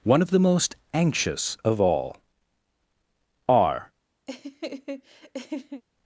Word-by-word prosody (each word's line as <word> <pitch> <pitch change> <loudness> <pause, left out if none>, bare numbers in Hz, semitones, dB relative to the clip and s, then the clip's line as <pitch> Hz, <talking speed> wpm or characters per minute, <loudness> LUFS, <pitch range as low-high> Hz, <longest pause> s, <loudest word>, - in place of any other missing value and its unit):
One 130 +10 +4
of 180 - -1
the 190 -1 +3
most 180 -2 +2 0.2
anxious 160 -2 -1
of 110 -1 0
all - - 0 1.3
R. - - +2
165 Hz, 80 wpm, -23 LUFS, 125-180 Hz, 1.3 s, One